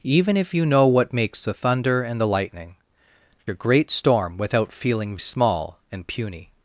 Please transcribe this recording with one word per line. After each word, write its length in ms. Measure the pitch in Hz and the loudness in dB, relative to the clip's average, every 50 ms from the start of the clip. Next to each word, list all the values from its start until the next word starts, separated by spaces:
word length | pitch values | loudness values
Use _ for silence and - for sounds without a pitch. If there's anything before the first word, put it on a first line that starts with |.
| - | -2
"Even 340 | 127 139 170 185 208 202 | 2 2 2 2 2 0
if 160 | 196 185 - - | 0 0 0 -2
you 120 | 170 165 | 0 2
know 220 | 151 139 135 135 | 4 4 6 6
what 260 | 131 127 123 120 - - | 6 6 4 2 2 0
makes 300 | 120 110 104 - - - | -2 -2 0 -2 -4 -4
the 100 | - | -4
thunder 520 | - - - 123 127 127 120 131 127 127 123 | -4 -2 -2 0 0 0 0 0 0 0 -2
and 180 | 117 120 113 | -4 -2 -2
the 60 | 113 | 0
lightning, 480 | 107 98 95 98 95 - 87 82 85 92 _ _ _ _ _ _ _ _ _ _ _ _ _ _ - | 0 2 0 -2 -4 -8 -16 -16 -16 -20 _ _ _ _ _ _ _ _ _ _ _ _ _ _ -10
a 60 | 98 | -10
great 360 | - - 117 123 143 156 - | -4 0 2 2 2 2 0
storm 460 | - - - 143 123 110 92 85 87 | -4 0 2 2 2 2 0 -4 -6
without 360 | 92 104 104 - 113 107 - | -6 -4 0 0 0 0 -2
feeling 440 | - - - 123 117 110 107 104 101 | -8 -6 -2 -2 -2 -2 -4 -6 -6
small 640 | 90 - - - 123 120 113 92 80 78 - - _ _ _ | -4 -4 -4 0 2 2 2 2 -2 -4 -8 -12 _ _ _
and 160 | - 95 87 | -14 -14 -12
puny." 440 | - - - 113 104 90 80 82 _ _ _ | -10 -8 -8 -8 -8 -10 -14 -18 _ _ _